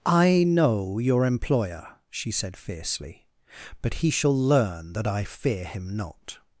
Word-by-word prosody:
"I 175 +1 +6
know 115 - +2
your 125 +2 +3
employer!" 120 - -2
she - - -6
said - - -3
fiercely. - - -7 0.6
"But 120 +3 -4
he 165 - +3
shall 145 -2 +3
learn 115 - +1
that 110 +4 -4
I 100 -1 -1
fear 105 -2 -4
him 95 +1 -9
not. 100 -8 -9
120 Hz, 145 wpm, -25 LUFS, 100-145 Hz, 0.6 s, I